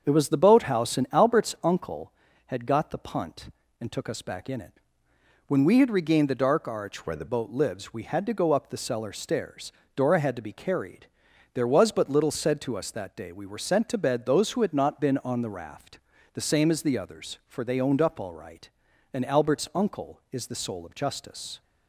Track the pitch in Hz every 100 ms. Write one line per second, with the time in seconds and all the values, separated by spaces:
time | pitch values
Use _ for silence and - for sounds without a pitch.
0 | - 151 143 151 190 226 - 117 117 -
1 | 131 151 226 233 - - 165 180 - 76
2 | 82 _ _ _ _ 127 120 143 - -
3 | - 139 82 - - _ _ _ 120 -
4 | 123 - - 92 - 131 82 _ _ _
5 | _ _ _ _ _ 139 143 254 269 202
6 | 151 156 143 123 131 156 - 110 101 -
7 | - 78 76 120 110 127 139 92 - 117
8 | - 160 208 208 170 139 - 127 - 117
9 | 107 - - 151 87 - - _ _ -
10 | 135 175 143 120 107 - - 175 92 -
11 | - _ _ _ _ 131 120 147 220 202
12 | 143 143 151 - 156 151 - 104 - 113
13 | 95 - 90 92 98 104 - 196 220 220
14 | 143 123 120 147 214 247 208 143 143 147
15 | 147 135 123 123 113 95 78 71 - -
16 | _ _ _ - - 151 156 156 156 120
17 | 87 80 - - _ - 117 131 131 139
18 | 160 160 95 80 82 82 - _ _ _
19 | _ 131 123 143 156 147 - 170 208 -
20 | 76 - _ 127 - 117 - 92 82 -
21 | 139 - - - - - _ _